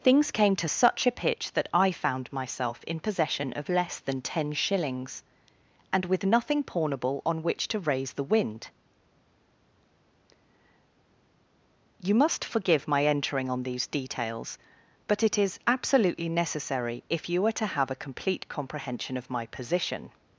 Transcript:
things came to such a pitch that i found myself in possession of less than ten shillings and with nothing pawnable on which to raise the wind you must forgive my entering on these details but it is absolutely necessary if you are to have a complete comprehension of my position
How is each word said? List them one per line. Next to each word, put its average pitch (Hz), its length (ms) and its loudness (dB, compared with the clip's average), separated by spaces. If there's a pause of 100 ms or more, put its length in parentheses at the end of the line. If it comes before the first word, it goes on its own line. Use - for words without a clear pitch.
things 269 300 6
came 202 240 4
to 170 140 -2
such - 380 2
a 247 60 4
pitch - 400 -4
that - 220 -2
i 190 180 4
found 131 400 -2
myself 127 520 -4
in 165 180 -6
possession 156 500 -2
of - 160 -6
less 180 320 0
than 135 220 -4
ten 151 320 -2
shillings 135 720 -2 (680)
and 185 140 2
with 180 180 2
nothing 240 400 2
pawnable 143 600 0
on 160 160 0
which - 260 -2
to 208 120 -4
raise 135 340 -2
the 139 100 -2
wind 143 480 0 (3250)
you 185 160 2
must 262 320 4
forgive 175 420 2
my 143 160 4
entering 139 460 0
on 127 140 0
these 123 240 -4
details 120 680 -6 (480)
but - 160 2
it 220 160 2
is 196 300 0
absolutely 220 640 2
necessary 135 800 -2
if 165 180 -2
you 180 180 2
are 226 60 4
to 214 140 -2
have 147 240 0
a 135 120 -4
complete - 460 -4
comprehension 131 680 -6
of 123 120 -8
my 117 160 -2
position 127 680 -4 (240)